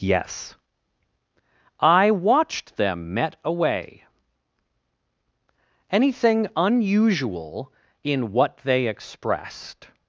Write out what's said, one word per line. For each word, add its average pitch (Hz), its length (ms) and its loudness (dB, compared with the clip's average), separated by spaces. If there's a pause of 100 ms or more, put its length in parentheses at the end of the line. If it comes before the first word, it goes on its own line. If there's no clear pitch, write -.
Yes. - 540 -2 (1200)
I 180 320 6
watched 220 680 0
them 87 360 -2
met 131 220 -2 (100)
away.'' 160 580 -4 (1900)
Anything 226 640 2
unusual 170 1160 0 (300)
in 131 300 -2
what 127 260 0
they 131 280 0
expressed - 1040 -8 (180)